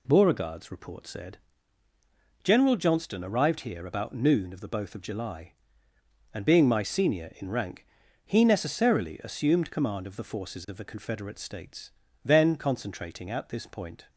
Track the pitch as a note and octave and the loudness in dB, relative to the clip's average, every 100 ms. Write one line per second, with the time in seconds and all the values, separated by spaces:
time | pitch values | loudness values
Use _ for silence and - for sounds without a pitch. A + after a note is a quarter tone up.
0 | - E3 G3 A2+ E2 E2 - F#2 - F2 | 6 6 6 2 -4 -8 -12 -14 -12 -14
1 | - - F2+ G2 _ _ _ _ _ _ | -12 -12 -12 -16 _ _ _ _ _ _
2 | _ _ _ _ - A#3 C4+ A3 E3+ E3 | _ _ _ _ 4 4 6 4 2 2
3 | - F#2 F#2 A2+ D3+ - A#2+ E2+ F2+ G#2 | -2 -8 -4 2 2 0 -6 -8 -6 -6
4 | G#2+ A2 C3+ C3 F#2 F#2 G2 A2 G2+ G2+ | -6 0 4 4 0 -10 -6 -6 -6 -10
5 | F#2 G#2 A2+ E2 E2 _ _ _ _ _ | -8 -6 -6 -8 -14 _ _ _ _ _
6 | _ _ _ A2 G2 E3+ C3+ A2+ G2+ - | _ _ _ -4 4 6 6 4 0 0
7 | F#3+ F#2+ E2 - F#2 A#2 F#2 - _ _ | 0 0 -8 -10 -6 -4 -4 -10 _ _
8 | _ _ _ G#3+ A#3 G#3 - - A#3+ E3 | _ _ _ 4 6 4 0 0 2 2
9 | E2 - A2+ - D3 F3 E3 - B2+ G2+ | -2 -8 -12 -2 2 2 0 -2 -2 -2
10 | F#2+ F#2 A2 G#2+ F#2 F#2 F2+ F#2+ G#2 G#2 | -8 -10 -8 -8 -8 -10 -12 -12 -10 -10
11 | - G#2+ G2+ - - F#2+ - - - _ | -8 -6 -8 -12 -12 -12 -12 -16 -20 _
12 | _ _ A#2 D#3 D#3+ D#3 C#3+ B2 G#2 - | _ _ 4 6 6 2 -2 -2 -6 -10
13 | F2 - F2+ B2 - A#2 - - E2+ - | -12 -10 -8 -8 -6 -10 -10 -10 -10 -12
14 | - | -20